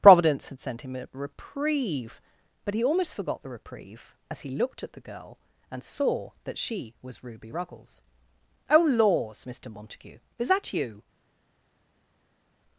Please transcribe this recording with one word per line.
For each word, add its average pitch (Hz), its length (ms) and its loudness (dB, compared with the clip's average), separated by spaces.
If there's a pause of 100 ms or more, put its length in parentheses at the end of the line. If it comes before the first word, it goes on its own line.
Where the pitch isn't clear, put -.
Providence 165 480 8
had 131 100 -14
sent 123 220 -6
him 127 140 -10
a 127 180 -8
reprieve! 175 1080 -4 (420)
But 202 80 -2
he 220 100 0
almost 339 300 0
forgot 156 300 -6
the 139 60 -10
reprieve, 113 680 -14 (160)
as 147 100 -4
he 135 160 -6
looked 247 240 -4
at - 120 -10
the - 80 -16
girl 95 360 -14 (320)
and 127 140 -8
saw 139 480 0 (120)
that - 140 -8
she 147 460 -6
was 127 200 -12
Ruby 113 280 -14
Ruggles. 120 500 -10 (680)
"Oh 311 120 8
laws, 208 640 2
Mister 123 220 -8
Montague, - 520 -16 (180)
is 247 100 -2
that 381 240 2
you?" 117 300 -4 (1800)